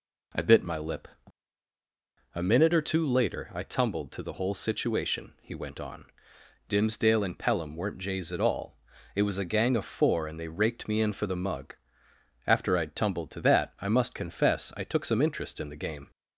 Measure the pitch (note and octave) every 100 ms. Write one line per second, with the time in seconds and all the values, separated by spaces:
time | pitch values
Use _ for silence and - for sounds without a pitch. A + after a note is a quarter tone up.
0 | _ _ _ - E2+ A2 E2+ D#2+ D#2 A2
1 | - - - _ _ _ _ _ _ _
2 | _ _ _ F2 F2+ B2 D#3+ E3 D3+ E3
3 | D#3 B2+ G2+ D2+ - F#2 - - B2 E2
4 | C#2+ - E2 - F#2+ G2+ - A2 A#2+ G#2+
5 | D2+ - - - - D#2+ D2 D2 C#2 -
6 | - _ _ - - _ _ G#2 A2 -
7 | A2 A2+ G2 - - G#2 D#2 D#2 G2+ -
8 | F#2+ F#2+ E2+ F2 A2 C2 - _ _ -
9 | - G2+ G#2 F#2+ F2 G#2+ A#2+ A#2+ - -
10 | C#3+ E2+ D#2 D#2+ E2 E2 A2 - - G#2+
11 | G#2+ G#2 F#2+ F2+ F#2+ C#2 C#2 - _ _
12 | _ _ _ _ - A2+ - F2+ D#2 -
13 | G#2+ E2+ D#2+ - G#2 A2+ C#2+ _ G2 A#2
14 | A#2+ - F2+ - C#3+ D#2+ - - F#2+ -
15 | - A2 D3+ - D2+ - D2+ C#2+ E2+ D2
16 | C#2 _ _